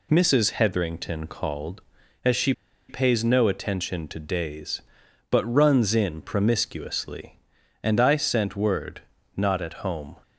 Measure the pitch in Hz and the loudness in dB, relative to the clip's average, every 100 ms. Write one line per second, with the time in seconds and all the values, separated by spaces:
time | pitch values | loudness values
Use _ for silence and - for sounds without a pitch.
0 | _ 160 180 127 107 - 107 90 85 82 | _ 2 4 2 0 0 0 2 -2 -4
1 | - 80 80 - 80 73 78 98 _ _ | -6 -6 -6 -6 -4 -4 -6 -10 _ _
2 | _ _ 127 120 - 131 _ _ _ - | _ _ -2 0 -2 -2 _ _ _ -2
3 | 131 117 117 127 110 95 - 95 - 87 | 2 2 2 4 2 0 -4 -4 -4 -6
4 | 78 85 78 87 80 76 - - _ _ | -6 -10 -4 -4 -4 -8 -10 -12 _ _
5 | _ _ _ 120 104 123 151 135 101 110 | _ _ _ 0 2 4 6 4 4 2
6 | 98 78 - 104 104 117 - 78 73 - | 2 -2 -4 2 2 2 -4 -8 -8 -8
7 | - 76 - - _ _ _ _ 117 107 | -8 -12 -12 -20 _ _ _ _ 0 4
8 | 127 147 - 117 101 98 104 90 73 - | 4 2 0 0 0 0 0 0 -4 -14
9 | _ _ _ - 101 92 82 - 95 82 | _ _ _ -2 0 0 -4 -6 -4 -4
10 | 73 78 _ | -8 -16 _